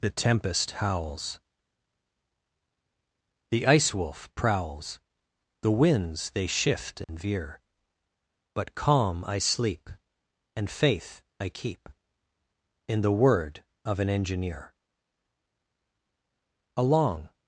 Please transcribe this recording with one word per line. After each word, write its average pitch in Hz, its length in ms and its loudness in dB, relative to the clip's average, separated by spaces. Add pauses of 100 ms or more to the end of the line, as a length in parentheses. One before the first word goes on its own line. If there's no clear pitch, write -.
The 107 80 -2
tempest 110 600 0 (100)
howls, 82 580 -4 (2000)
The 113 160 2
Ice 147 260 4
Wolf 85 400 -6
prowls, 85 680 -2 (640)
The 110 80 4
winds 107 600 2
they 95 160 -2
shift - 520 -2
and 80 200 -10
veer, 95 400 -4 (960)
But - 180 -4
calm 101 540 2
I 101 100 -4
sleep, - 540 -2 (640)
And 104 160 -2
faith - 500 0 (200)
I 101 80 -2
keep - 400 -10 (1000)
In 110 140 0
the 104 100 4
word 101 540 2 (200)
of 98 140 -2
an 98 100 2
engineer. 92 640 -2 (2000)
Along 127 520 2 (200)